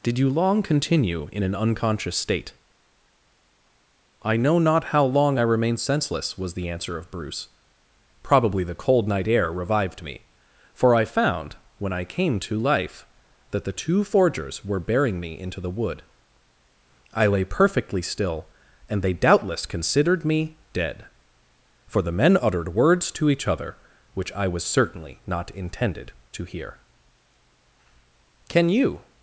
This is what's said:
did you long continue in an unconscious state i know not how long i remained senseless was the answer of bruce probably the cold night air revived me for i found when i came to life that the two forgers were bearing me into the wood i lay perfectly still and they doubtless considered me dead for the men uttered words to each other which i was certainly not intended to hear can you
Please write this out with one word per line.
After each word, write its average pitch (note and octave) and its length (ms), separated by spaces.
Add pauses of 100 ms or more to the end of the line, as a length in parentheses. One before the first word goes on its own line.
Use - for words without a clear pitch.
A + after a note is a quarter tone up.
did A#2+ 140
you C3+ 120
long F#3+ 340
continue A2 680
in G2+ 120
an F#2+ 100
unconscious A2 640
state - 380 (1700)
i A2 160
know C#3+ 200
not D#3+ 280
how D3 180
long C#3 340
i A#2+ 40
remained A#2 380
senseless - 580
was F#2 160
the F2 160
answer E2+ 260
of - 140
bruce D#2+ 380 (760)
probably G#2 420
the E2+ 160
cold A#2 300
night G2 180
air G2+ 240
revived F#2 500
me C#2+ 220 (480)
for B2 220
i A2+ 100
found G#2 520 (220)
when G2 140
i F2+ 140
came D3 340
to G#2+ 180
life A2+ 480 (440)
that G2+ 160
the G2 80
two G3 300
forgers D#3+ 600
were F#2+ 240
bearing A#2 320
me E2 180
into F#2 220
the F2+ 100
wood F#2 320 (1120)
i A2 140
lay G2 180
perfectly A#2 580
still E2+ 460 (400)
and G#2 140
they F#2 120
doubtless A#2 520
considered D3 580
me D#3 340 (140)
dead - 340 (800)
for - 140
the E2+ 180
men F3 200
uttered F2 360
words E3 380
to D3+ 160
each C#3 180
other D2+ 300 (380)
which F#2+ 180
i G2+ 160
was F2 160
certainly E2 640
not F2 240
intended F2+ 640 (180)
to F2 140
hear C#2+ 340 (1700)
can E3+ 200
you G3 340 (200)